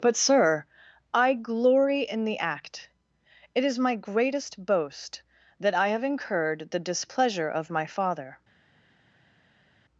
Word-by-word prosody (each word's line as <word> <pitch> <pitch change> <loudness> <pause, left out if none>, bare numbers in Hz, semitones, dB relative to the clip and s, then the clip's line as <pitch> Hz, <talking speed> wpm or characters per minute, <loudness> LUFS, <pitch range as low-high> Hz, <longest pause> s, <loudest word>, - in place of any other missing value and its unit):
But 240 -1 +4
Sir, 240 - +5 0.5
I 255 +2 +5
glory 255 +4 +3
in 220 -2 -3
the 215 - -3
Act,. - - -6 0.6
It 250 - +1
is 275 -3 0
my 255 -1 +2
greatest 225 0 -2
boast 160 -9 -2 0.4
that 205 +2 +1
I 200 - +3
have 220 +3 -1
incurred 165 - -3
the 180 - -2
displeasure 180 +1 -1
of 160 +2 -5
my 160 -2 -2
Father 155 -7 -4
215 Hz, 125 wpm, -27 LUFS, 170-255 Hz, 0.6 s, Sir